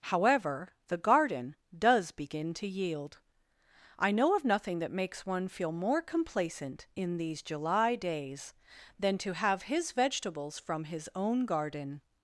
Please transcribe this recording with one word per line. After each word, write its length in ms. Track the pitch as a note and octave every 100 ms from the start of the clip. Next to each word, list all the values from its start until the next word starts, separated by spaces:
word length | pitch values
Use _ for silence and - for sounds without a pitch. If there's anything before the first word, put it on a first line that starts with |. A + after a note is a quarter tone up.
However, 720 | - F3+ G#3+ C4+ E3+ C#3 F#3 _ _
the 100 | F3
garden 580 | G#3 C#4 D4 C#3 B2 - _ E3
does 340 | A3 B3 E3+
begin 420 | - D3 D#3 D#3+
to 120 | E3+ G#3
yield. 520 | F#3+ F#3 D3+ C#3+ - _ _ _ _ _ - - -
I 140 | F#3+
know 240 | G#3 D4 G4
of 100 | C#4
nothing 340 | G3+ - E3+
that 120 | E3
makes 340 | F#3+ F#3+ - -
one 220 | F#3 F#3
feel 240 | - E3+
more 300 | E3 F#3+ D4+
complacent, 880 | E4 E4+ E4 G#3+ E3 - C#3 C3+ - -
in 220 | F3+ F3
these 240 | E3 D3+
July 540 | - D3+ D#3 G3 A3+ A#3+
days, 580 | F3+ D#3 C#3 C#3 - - _ - - -
than 200 | G3 G3
to 140 | G3+
have 300 | E3+ G#3 F#3+
his 280 | - D#4 E4
vegetables 640 | - C4 - G3+ D3+ D3 -
from 280 | - D#3+ D#3
his 240 | E3 D3+
own 320 | F#3 G#3 B3 A#3+
garden. 560 | D#3+ D3+ D3 C#3 C#3+ _ _